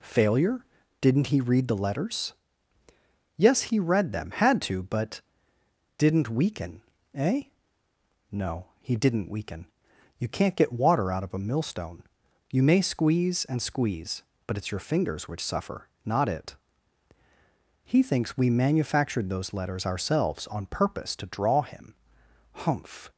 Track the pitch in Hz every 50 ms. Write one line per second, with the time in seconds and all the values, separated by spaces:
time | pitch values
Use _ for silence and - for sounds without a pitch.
0 | - - - 123 110 104 110 131 160 202 254 247 _ _ _ _ _ _ _ _
1 | - 135 127 143 139 - 147 139 127 120 123 131 131 120 113 98 101 101 104 127
2 | 170 233 - - - - - _ _ _ _ _ _ _ _ _ _ - _ _
3 | _ _ _ _ _ _ _ - 170 233 269 - - - 233 214 180 165 175 202
4 | 202 131 95 82 - 87 - - 208 254 277 175 - - 98 92 92 - - 107
5 | 110 110 - - _ _ _ _ _ _ _ _ _ _ _ _ _ _ _ -
6 | 147 156 156 160 143 110 113 117 165 214 214 - 85 87 85 - _ _ _ _
7 | _ _ - 143 135 170 240 285 269 _ _ _ _ _ _ _ _ _ _ _
8 | _ _ _ _ _ _ - 104 95 85 82 87 92 _ _ _ _ - 123 107
9 | 139 135 117 110 92 - 101 107 104 - 87 82 92 _ _ _ _ _ _ _
10 | _ _ _ _ 123 110 - - 196 196 - - 156 - 120 117 127 156 175 131
11 | 98 92 92 95 98 92 - 95 98 107 131 156 156 - - 90 85 82 85 87
12 | - _ _ _ _ _ _ _ _ _ - 131 131 143 170 196 175 - - -
13 | 156 156 160 175 175 180 180 - - - 131 120 - - - 135 120 107 92 80
14 | 80 - - - _ _ _ _ _ - 101 101 - - 104 92 - - 151 175
15 | 185 - 78 80 - - 82 82 - - 87 78 - - 69 64 - _ _ _
16 | _ 107 110 127 143 117 85 73 - - - _ _ _ _ _ _ _ _ _
17 | _ _ - _ _ _ _ _ _ _ _ _ _ _ _ _ _ - - 254
18 | 262 - 143 123 113 - - - 127 123 117 120 127 139 151 160 147 - - 147
19 | 143 - - 127 104 92 98 95 92 - - 98 92 90 92 92 - 95 92 90
20 | - - 160 151 110 80 85 - - - 104 104 98 - - - 202 202 - -
21 | - - - - 101 90 - - 98 110 127 147 143 - - - - - - _
22 | _ _ _ _ _ _ _ _ _ _ _ - - 170 135 - - - - -
23 | - - _